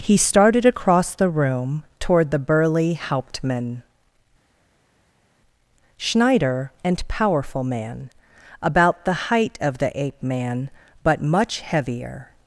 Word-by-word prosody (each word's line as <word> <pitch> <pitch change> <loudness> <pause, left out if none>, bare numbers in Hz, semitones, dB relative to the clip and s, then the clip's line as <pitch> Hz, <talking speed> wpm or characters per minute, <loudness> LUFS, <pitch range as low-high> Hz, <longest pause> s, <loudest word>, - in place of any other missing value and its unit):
He 210 -2 +5
started 220 +6 +5
across 180 -7 +3
the 190 0 +1
room 140 -1 -2 0.2
toward 165 -5 +2
the 150 -3 -1
burly 160 +2 +2
Hauptmann. 125 -4 -5 2.1
Schneider 225 - +1
and 180 -1 -2
powerful 150 - -1
man 125 +1 -7 0.5
about 175 +2 +3
the 185 -2 -2
height 225 -2 0
of 145 -3 -2
the - - -1
ape 140 -1 -6
man 125 +1 -4 0.3
but 155 -2 +2
much 180 +10 0
heavier. 125 -7 -6
155 Hz, 110 wpm, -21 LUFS, 130-180 Hz, 2.1 s, He